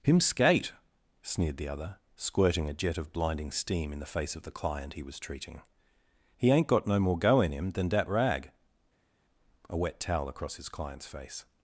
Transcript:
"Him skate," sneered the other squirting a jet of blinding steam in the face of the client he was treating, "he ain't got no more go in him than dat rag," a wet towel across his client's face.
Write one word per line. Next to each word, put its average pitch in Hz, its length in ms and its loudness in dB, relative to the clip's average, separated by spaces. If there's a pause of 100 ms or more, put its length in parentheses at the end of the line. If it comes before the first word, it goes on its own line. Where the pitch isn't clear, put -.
"Him 165 160 8
skate," 151 540 4 (480)
sneered 78 360 -2
the 73 100 -6
other 76 300 -6 (180)
squirting 87 540 2
a 73 40 -6
jet 82 240 -2
of 78 160 -8
blinding 80 360 -2
steam 78 440 -4
in 73 60 -8
the 71 140 -10
face 78 220 -4
of 80 80 -12
the 71 80 -12
client 71 440 -6
he 71 80 -8
was 67 160 -12
treating, 67 420 -12 (720)
"he 123 160 4
ain't 151 160 4
got 113 180 4
no 101 140 2
more 92 180 4
go 110 220 6
in 85 140 2
him 80 160 -4
than 90 180 -2
dat 90 220 0
rag," 101 420 0 (1160)
a 87 80 -6
wet 85 220 -2
towel 76 300 -2
across - 260 -8
his - 140 -14
client's 69 380 -8
face. - 380 -14 (180)